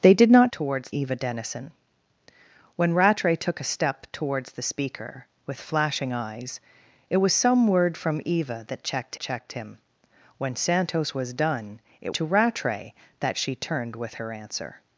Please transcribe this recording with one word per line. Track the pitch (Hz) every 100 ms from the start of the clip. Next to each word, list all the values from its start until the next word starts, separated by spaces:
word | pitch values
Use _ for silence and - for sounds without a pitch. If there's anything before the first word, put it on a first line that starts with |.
They | 190
did | 190 233
not | 247 247
towards | - 143 135 127
Eva | 143 131 127
Denison. | 127 117 110 120 147 _ _ _ _ _ - _ _ _ _ -
When | 170
Rattray | 170 196 208 175 165
took | - -
a |
step | - - 151 - -
towards | - 147 135 127
the | -
speaker, | - - 139 - 117 123 - _ -
with | 135
flashing | - 156 151 - 131
eyes, | 120 110 110 127 - _ _ _ _ _
it | 190
was | 190
some | - 247 254 226
word | 185 175 165
from | 160 151 -
Eva | 170 139 113 -
that | 131
checked | - 135 - -
checked | - 123 -
him; | 127 107 107 _ _ _ _ _ _
when | 135 123
Santos | - 180 175 165 151
was | 135 123
done, | 123 156 131 104 107 _ _
it | -
to | -
Rattray | 156 196 233 - 123 104 98 _ - _
that | 131 -
she | -
turned | 131 - 151 117
with | 113 117
her | - 113
answer. | 110 107 - 67 - _